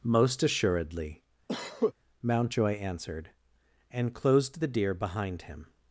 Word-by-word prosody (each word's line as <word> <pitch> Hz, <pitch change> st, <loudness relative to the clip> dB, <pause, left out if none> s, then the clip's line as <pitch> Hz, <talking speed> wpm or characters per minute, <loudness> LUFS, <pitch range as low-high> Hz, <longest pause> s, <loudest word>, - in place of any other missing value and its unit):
"Most 120 Hz, +2 st, +4 dB
assuredly," 85 Hz, -, 0 dB, 1.0 s
Mountjoy 115 Hz, -2 st, +2 dB
answered 85 Hz, -5 st, -7 dB, 0.6 s
and 120 Hz, -1 st, -2 dB
closed 135 Hz, +6 st, +3 dB
the 160 Hz, -, +1 dB
deer 100 Hz, -7 st, 0 dB
behind 95 Hz, -2 st, -4 dB
him. -, -, -15 dB
110 Hz, 100 wpm, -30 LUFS, 90-125 Hz, 1.0 s, Most